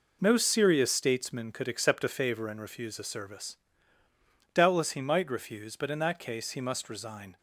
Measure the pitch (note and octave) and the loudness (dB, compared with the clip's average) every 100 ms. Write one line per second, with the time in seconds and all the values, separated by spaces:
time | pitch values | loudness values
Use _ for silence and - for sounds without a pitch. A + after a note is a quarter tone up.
0 | _ _ F#3+ A#3 - A#3 G3+ D3+ A#2+ - | _ _ 4 6 4 6 6 6 4 2
1 | C3+ B2+ - B2 A2+ - B2 - - C3+ | 2 2 -2 -8 -8 -6 -6 2 2 2
2 | C3 - B2+ A2 A2 G#2+ G#2+ - A#2 G#2+ | -2 -2 -2 -2 -6 -8 -12 -10 -10 -10
3 | G2+ A#2 G2 G#2 - - _ _ _ _ | -10 -10 -12 -12 -14 -14 _ _ _ _
4 | _ _ _ _ _ - F3 F3+ D3+ C#3+ | _ _ _ _ _ 6 6 4 -2 -6
5 | C3+ E3 E3+ A#2+ - G#2+ G#2+ - C#3 D3+ | 0 0 0 -6 -6 -12 -12 -8 -8 -2
6 | D#3+ E3+ - A2+ - C#3+ B2+ B2+ - G#2 | -4 -4 -8 -8 -8 -6 -6 -6 -8 -12
7 | A2 G#2 G2 - | -12 -14 -16 -18